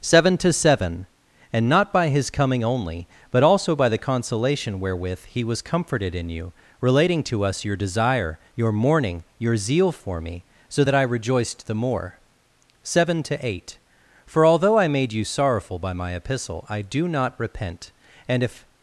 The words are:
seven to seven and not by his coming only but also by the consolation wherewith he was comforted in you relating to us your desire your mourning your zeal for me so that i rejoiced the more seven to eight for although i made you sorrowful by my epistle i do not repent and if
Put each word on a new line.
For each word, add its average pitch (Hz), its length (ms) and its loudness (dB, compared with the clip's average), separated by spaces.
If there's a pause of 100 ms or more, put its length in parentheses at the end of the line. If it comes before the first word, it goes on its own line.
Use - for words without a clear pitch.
seven 170 340 6
to 180 140 2
seven 92 540 2 (480)
and 113 160 2
not 196 240 2
by 175 140 2
his 139 240 0
coming 131 320 0
only 104 440 -4 (240)
but 123 120 4
also 175 320 4
by 139 120 2
the 110 120 2
consolation 120 800 -2
wherewith 92 400 -4 (100)
he 123 140 -4
was 113 180 -4
comforted 110 540 -4
in 85 140 -6
you 82 240 -8 (260)
relating 151 440 2
to 104 220 -2
us 98 180 -4
your 101 120 -2
desire 101 640 -2 (160)
your 113 160 0
mourning 107 520 0 (140)
your 117 200 0
zeal 151 340 0
for 90 280 -8
me 85 240 -10 (260)
so - 140 0
that 135 140 4
i 139 60 4
rejoiced 120 680 -2
the 110 80 -4
more 107 400 -4 (680)
seven 170 420 0
to 143 220 -6
eight 98 340 -8 (460)
for 160 200 4
although 175 340 6
i 185 80 2
made 135 240 0
you 110 140 -2
sorrowful 117 540 -2
by 92 120 -4
my 90 240 -6
epistle 90 540 -8
i 107 120 -6
do 139 280 -4
not 131 280 -4
repent 98 540 -8 (380)
and 127 120 0
if - 280 -6 (140)